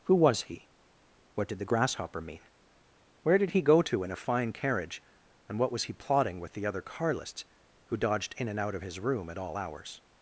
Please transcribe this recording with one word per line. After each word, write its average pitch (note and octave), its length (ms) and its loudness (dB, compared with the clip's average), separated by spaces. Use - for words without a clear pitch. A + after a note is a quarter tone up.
Who F#3 100 6
was D3+ 280 6
he? - 240 -12
What G#2 120 0
did F#2+ 120 -6
the G2 60 -4
grasshopper G2 580 0
mean? D#2+ 180 -12
Where F3 160 4
did G3 120 2
he G3 100 4
go D#3 220 8
to G2+ 220 0
in F#2 80 -4
a F2+ 40 -6
fine A#2+ 380 -2
carriage, G#2 480 -4
and G#2+ 120 -4
what B2 140 2
was A#2 100 -4
he A2 100 -6
plotting A2+ 460 0
with E2+ 140 -12
the G2+ 120 -4
other F#2+ 160 -2
Carlists, C3+ 640 -6
who A2+ 120 -2
dodged G#2+ 400 0
in B2 100 -2
and G#2 120 -4
out G#2 160 -2
of E2+ 60 -6
his F2+ 180 -10
room G#2 280 -2
at E2+ 100 -8
all F#2 200 -6
hours? E2 460 -8